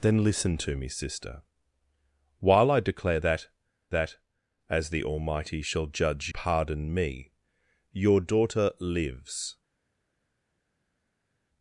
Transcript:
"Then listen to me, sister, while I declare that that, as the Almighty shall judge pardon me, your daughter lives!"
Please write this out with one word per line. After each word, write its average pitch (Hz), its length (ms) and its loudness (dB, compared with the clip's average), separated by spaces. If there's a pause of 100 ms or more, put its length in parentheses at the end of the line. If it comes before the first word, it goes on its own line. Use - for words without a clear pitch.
"Then 110 220 4
listen 98 340 0
to 73 180 -4
me, 65 120 -6
sister, - 560 -10 (960)
while 101 320 6
I 139 80 4
declare 90 400 0
that 80 300 -2 (400)
that, 80 300 -4 (500)
as 80 220 -2
the 82 120 -2
Almighty 78 600 -4
shall 80 240 -4
judge 76 460 -2
pardon 80 640 -2
me, 71 380 -4 (600)
your 98 280 4
daughter 107 600 0
lives!" 80 760 -4 (2000)